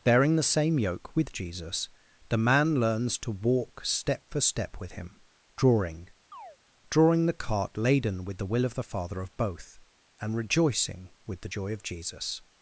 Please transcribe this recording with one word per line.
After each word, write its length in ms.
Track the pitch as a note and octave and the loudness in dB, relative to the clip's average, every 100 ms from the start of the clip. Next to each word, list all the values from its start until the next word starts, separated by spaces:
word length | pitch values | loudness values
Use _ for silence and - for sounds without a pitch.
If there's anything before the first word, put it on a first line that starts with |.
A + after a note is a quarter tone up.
Bearing 320 | - B2 C#3+ | 6 6 6
the 80 | D#3+ | 4
same 360 | D3+ D#3 D3+ D#3 | 2 2 2 2
yoke 360 | G2+ F2 - | 0 -2 -4
with 160 | - D3 | -2 -2
Jesus, 560 | - F2 F2+ E2 - - - _ _ - | -4 -8 -8 -6 -6 -8 -14 _ _ -4
the 80 | A2+ | 0
man 380 | A2+ C#3 D#3 | 4 4 4
learns 420 | C#3+ A2+ A2 A#2+ - | 2 2 0 -2 -4
to 120 | - | -6
walk 540 | G2 A2 B2+ - - | -2 0 0 -2 -8
step 380 | - - - C3+ _ | -4 -4 -2 -6 _
for 140 | D3 | -2
step 380 | - - F#2+ - | 0 -2 -6 -8
with 140 | F2+ | -12
him, 300 | - F2 - _ _ _ - | -10 -12 -16 _ _ _ 4
drawing, 540 | C3 A2+ F2 D#2+ F2+ - _ C6+ F#5+ D5 _ _ _ | 6 6 2 -6 -16 -20 _ -20 -20 -20 _ _ _
drawing 360 | D#3 D#3+ E3 | 4 6 6
the 80 | E3 | 2
cart 440 | - - G#2+ G2 - | 0 -2 -2 -2 0
laden 480 | A#2 C#3 A2+ F#2 | 2 4 2 -4
with 120 | F#2 F#2+ | -6 -6
the 80 | |
will 180 | G2 A#2 | -2 0
of 120 | B2 | 0
the 80 | - | -4
father 380 | - G2+ F2 F#2 | -6 -6 -6 -6
of 160 | F#2 - | -8 -2
both, 420 | A2 E2 - - - _ _ _ | -4 -4 -14 -20 -20 _ _ _
and 160 | A2 A2+ | -4 -4
rejoicing 720 | A2+ E3 D#3+ A#2 - F#2 F2+ - - | 0 2 2 0 -4 -6 -16 -16 -10
with 140 | F#2 | -10
the 80 | F#2 | -8
joy 260 | G#2 G2 | -6 -6
of 100 | G#2+ | -6
Jesus. 600 | - F2 E2 - - - - _ | -8 -10 -10 -10 -10 -10 -14 _